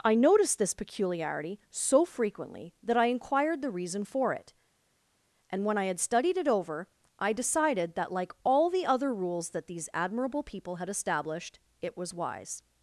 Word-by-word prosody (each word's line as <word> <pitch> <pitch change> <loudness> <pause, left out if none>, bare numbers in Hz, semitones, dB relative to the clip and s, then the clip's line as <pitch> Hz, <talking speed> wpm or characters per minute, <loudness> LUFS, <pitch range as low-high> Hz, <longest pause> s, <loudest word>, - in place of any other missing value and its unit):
I 225 -1 +6
noticed 335 - +7
this 205 -5 +2
peculiarity 180 -2 -4
so 275 +4 +5
frequently 205 - -5
that 235 +1 +1
I 235 - +7
inquired 275 +6 +1
the 285 - -2
reason 180 -1 -4
for 260 +6 0
it, - - -9 1.0
and 195 +2 -3
when 215 0 +2
I 200 - +1
had 185 -2 -2
studied 340 - +3
it 350 -5 -1
over 175 - 0 0.3
I 200 +2 +2
decided 250 - +1
that, 175 0 -3
like 185 -1 -3
all 290 +7 +5
the 370 -1 0
other 265 -1 +2
rules 175 -4 -3
that 170 -3 -7
these 170 -4 -7
admirable 240 - -2
people 180 -7 -10
had 180 +2 -7
established, 170 -5 -3 0.2
it - - -7
was 180 0 -6
wise. 170 - -7
205 Hz, 175 wpm, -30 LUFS, 175-265 Hz, 1.0 s, noticed